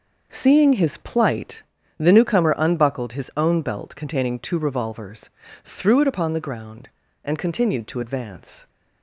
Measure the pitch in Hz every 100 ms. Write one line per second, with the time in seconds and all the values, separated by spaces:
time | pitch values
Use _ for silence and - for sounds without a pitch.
0 | _ _ _ - 262 294 294 233 160 -
1 | - 233 196 113 - - _ _ _ _
2 | 156 208 240 202 165 - 160 170 143 135
3 | 120 135 127 - 160 170 139 107 - -
4 | 147 147 127 123 - 170 151 127 113 110
5 | 104 110 - _ - - - - 190 254
6 | 294 190 165 160 151 113 110 110 - _
7 | _ _ - 151 175 165 233 135 110 123
8 | 117 131 113 90 - - - _ _ _